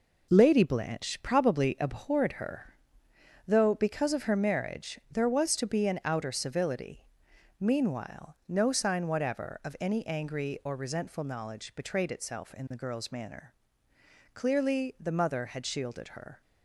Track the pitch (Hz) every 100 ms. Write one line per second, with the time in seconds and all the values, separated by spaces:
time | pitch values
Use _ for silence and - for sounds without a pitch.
0 | _ _ _ 185 262 285 165 120 104 117
1 | - - - 254 254 147 135 - 139 -
2 | - 294 233 - - - - _ _ -
3 | _ _ - - - 220 214 208 208 -
4 | 294 294 220 202 208 160 - - - -
5 | _ - 240 254 320 - 214 214 202 185
6 | - 160 143 - 135 156 175 127 - -
7 | - _ _ - _ _ 196 277 240 127
8 | - - - - - 180 233 262 208 180
9 | 170 160 139 117 - - - - 185 220
10 | - 156 151 151 139 - 143 135 131 160
11 | - - 143 123 110 110 - - - 196
12 | 180 120 - 110 - - 131 120 127 117
13 | - 127 107 - 135 _ _ _ _ _
14 | _ - _ - 254 277 269 269 262 -
15 | 165 170 170 131 123 131 - 143 123 -
16 | - - - - _ _